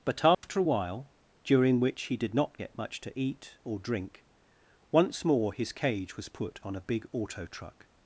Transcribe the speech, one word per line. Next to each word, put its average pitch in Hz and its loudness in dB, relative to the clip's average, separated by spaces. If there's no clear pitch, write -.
But, - -2
after 175 4
a 185 2
while, 117 0
during 131 6
which 127 0
he 123 -4
did 107 -2
not - 0
get - -12
much - -8
to - -10
eat 135 -6
or 107 -4
drink, 98 -6
once 170 4
more 113 2
his - -4
cage 104 -2
was - -12
put - -8
on 98 -6
a 92 -10
big 113 -4
auto 104 -6
truck. - -16